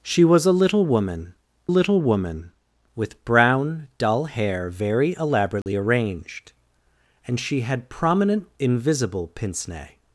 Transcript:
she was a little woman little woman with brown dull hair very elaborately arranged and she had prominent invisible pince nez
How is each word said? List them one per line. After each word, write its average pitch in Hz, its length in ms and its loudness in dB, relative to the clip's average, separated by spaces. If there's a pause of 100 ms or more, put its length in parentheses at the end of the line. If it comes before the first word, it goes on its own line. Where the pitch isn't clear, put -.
she - 200 4
was 165 240 6
a 190 40 6
little 185 340 2
woman 92 500 -2 (300)
little 185 360 2
woman 90 520 -2 (420)
with - 300 -8
brown 135 720 2
dull 120 280 0
hair 101 440 -4
very 107 500 0
elaborately 101 560 0
arranged 101 800 -2 (720)
and 120 140 -2
she 139 220 -2
had 123 280 -4
prominent 196 680 0
invisible 123 720 0
pince - 400 -8
nez 80 180 -12 (280)